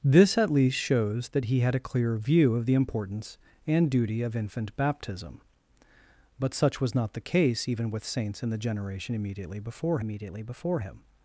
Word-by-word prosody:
This 180 - +8
at 220 -5 +4
least 135 -2 +4
shows 120 -2 0
that 140 -4 -1
he 130 +3 +1
had 125 +1 +2
a - - +1
clear 120 -3 -1
view 135 +2 +5
of 120 -1 -1
the 130 - +3
importance 110 -5 -2 0.3
and 160 +1 +4
duty 120 -3 0
of 120 -1 -4
infant 110 0 -5
baptism, 140 -9 -4 1.0
but 135 0 -2
such 145 -2 +1
was 130 -3 -1
not 115 -4 0
the 115 - -8
case 135 -10 +2
even 115 -2 -2
with 110 -1 -6
saints 105 -5 -4
in 120 - -2
the 110 - -3
generation 100 -3 -5
immediately 100 -2 -7
before 150 +9 -3
immediately 105 -1 -8
before 155 +10 -4
him. 95 -3 -10
120 Hz, 185 wpm, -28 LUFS, 110-135 Hz, 1.0 s, This